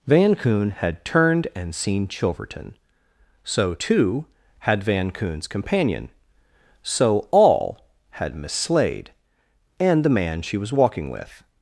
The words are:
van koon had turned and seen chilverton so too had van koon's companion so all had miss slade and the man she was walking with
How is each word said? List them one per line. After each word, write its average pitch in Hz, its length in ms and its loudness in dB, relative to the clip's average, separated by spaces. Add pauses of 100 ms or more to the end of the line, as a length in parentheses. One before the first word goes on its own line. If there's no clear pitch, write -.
van 185 280 6
koon 104 360 0
had 85 360 -4
turned 165 500 2
and 85 200 -8
seen 98 320 -2
chilverton - 680 -6 (680)
so 92 320 -2
too 147 520 0 (320)
had 104 240 0
van 95 280 0
koon's 78 360 -6
companion 101 600 -2 (720)
so - 500 0
all 160 540 2 (260)
had 73 240 -8
miss 71 180 -10
slade 98 580 -2 (680)
and 170 240 4
the 151 60 4
man 85 320 0
she 104 160 -6
was 104 160 -4
walking 120 360 0
with - 340 -12 (180)